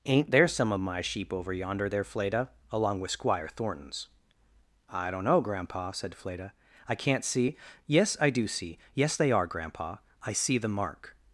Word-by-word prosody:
"Ain't 140 +2 +4
there 175 - +9
some 130 -11 +1
of 100 - 0
my 90 -2 -3
sheep 95 +1 -4
over 95 0 -4
yonder 100 +2 -2
there, 100 -1 0
Fleda, 110 +6 -1 0.2
along 110 -4 0
with 95 - -4
Squire 80 - 0
Thornton's?" 80 -12 -6 0.8
"I 90 0 -3
don't 95 0 -5
know, 180 +3 +6
grandpa," 95 -3 -5
said 95 -2 -6
Fleda, 95 +1 -10 0.4
"I - - +1
can't 135 -2 +1
see 125 +3 +1 0.3
yes, 190 +8 +5
I 150 - +6
do 120 -5 +1
see 85 -4 -5 0.2
yes, 145 +3 +2
they 155 -5 +4
are, 95 -7 +4
grandpa; - - -7 0.3
I - - -4
see 130 - +3
the 110 -2 -1
mark." 100 -7 -5
100 Hz, 185 wpm, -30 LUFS, 95-130 Hz, 0.8 s, there